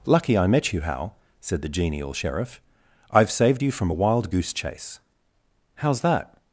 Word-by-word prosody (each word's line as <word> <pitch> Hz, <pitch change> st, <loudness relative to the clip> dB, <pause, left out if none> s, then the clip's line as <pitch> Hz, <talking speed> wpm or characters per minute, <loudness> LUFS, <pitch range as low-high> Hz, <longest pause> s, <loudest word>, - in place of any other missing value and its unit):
"Lucky 155 Hz, -8 st, +4 dB
I 90 Hz, -2 st, +3 dB
met 120 Hz, +1 st, +3 dB
you, 90 Hz, -, -2 dB
Hal," 75 Hz, -5 st, -6 dB, 0.2 s
said -, -, -4 dB
the 75 Hz, -, -6 dB
genial 75 Hz, -4 st, -3 dB
sheriff. -, -, -5 dB, 0.5 s
"I've 110 Hz, 0 st, +6 dB
saved 125 Hz, +3 st, +3 dB
you 140 Hz, -1 st, +1 dB
from 95 Hz, -8 st, -2 dB
a -, -, -1 dB
wild 105 Hz, +6 st, +1 dB
goose 90 Hz, -2 st, -2 dB
chase." -, -, -8 dB, 0.8 s
"How's 145 Hz, -5 st, 0 dB
that?" 170 Hz, -1 st, 0 dB
105 Hz, 175 wpm, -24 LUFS, 85-130 Hz, 0.8 s, I've